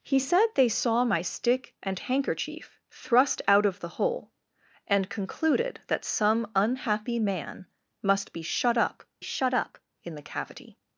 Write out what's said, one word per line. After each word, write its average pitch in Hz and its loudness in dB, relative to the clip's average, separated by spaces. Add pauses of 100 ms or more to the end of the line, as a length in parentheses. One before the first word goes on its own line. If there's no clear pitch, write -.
He - 2
said 349 4
they 254 4
saw 233 0
my 196 0
stick - -4
and 190 -4
handkerchief - -4 (100)
thrust - 2
out 208 6
of 185 -2
the 170 -8
hole, 196 -2 (560)
and 196 0
concluded 214 0
that - -2
some 220 0
unhappy 226 0
man 190 -4 (340)
must 196 0
be 170 -8
shut 240 0
up - -2 (160)
shut - -2
up - -4 (240)
in 165 -6
the 147 -8
cavity. - -10 (200)